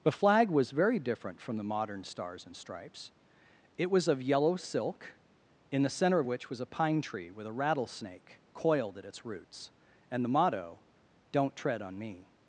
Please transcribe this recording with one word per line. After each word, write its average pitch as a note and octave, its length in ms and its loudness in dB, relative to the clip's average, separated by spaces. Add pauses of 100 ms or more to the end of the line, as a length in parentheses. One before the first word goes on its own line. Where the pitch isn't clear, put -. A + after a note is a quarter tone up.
The D#3 80 6
flag G#3 380 6
was C#3+ 220 4
very G3 260 2
different A2+ 420 -4
from A#2 180 -6
the G#2 60 -4
modern G#2 400 -4
stars F2+ 440 -12
and F2+ 80 -20
stripes; - 560 -14 (680)
it F3+ 140 -2
was F#3+ 160 4
of D3 120 2
yellow C#3 360 4
silk, - 600 -6 (540)
in C#3 140 2
the C#3 100 0
center F#3 240 4
of D3 80 2
which B2 260 -4
was A#2+ 120 -6
a B2+ 40 -4
pine D#3 360 2
tree F#2 280 -8
with G#2 160 -12
a A2 60 -8
rattlesnake A#2+ 880 -4 (140)
coiled B2+ 440 2
at G2 60 -14
its G2 220 -14
roots, F#2+ 460 -12 (380)
and B2 140 -2
the A#2+ 100 0
motto: A2+ 500 2 (500)
"don't C#3 200 2
tread A#2+ 280 -2
on F#2+ 180 -8
me." G2 300 -12 (200)